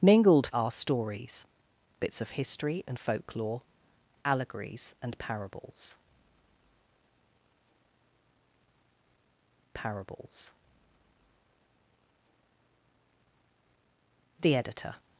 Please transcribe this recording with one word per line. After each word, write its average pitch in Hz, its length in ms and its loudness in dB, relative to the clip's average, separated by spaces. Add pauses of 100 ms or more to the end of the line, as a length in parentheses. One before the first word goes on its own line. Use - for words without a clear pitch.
Mingled 190 500 8
are 117 180 0
stories, 113 720 -4 (560)
bits - 220 -4
of 107 80 -6
history 147 580 -2
and 123 100 -8
folklore, 113 640 -4 (640)
allegories 113 760 -4
and 120 160 -6
parables - 800 -6 (3750)
parables. - 800 -8 (4000)
The 156 140 4
Editor. 107 400 -6 (240)